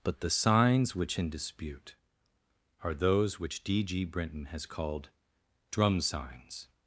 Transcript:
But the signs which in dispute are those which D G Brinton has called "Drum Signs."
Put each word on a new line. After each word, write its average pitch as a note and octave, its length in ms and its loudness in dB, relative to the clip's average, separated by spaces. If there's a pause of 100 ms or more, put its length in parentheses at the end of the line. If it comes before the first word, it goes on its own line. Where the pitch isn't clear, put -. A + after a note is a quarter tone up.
But - 180 -2
the F2 100 -2
signs A#2+ 640 4
which F2+ 220 -2
in E2+ 120 0
dispute D2+ 640 -10 (880)
are E2 100 0
those F#2+ 460 2
which - 240 -8
D G2+ 180 2
G F#2 220 -2
Brinton D#2 420 -6
has D#2 200 -8
called D2+ 420 -6 (640)
"Drum G2+ 320 4
Signs." B1+ 680 -8 (180)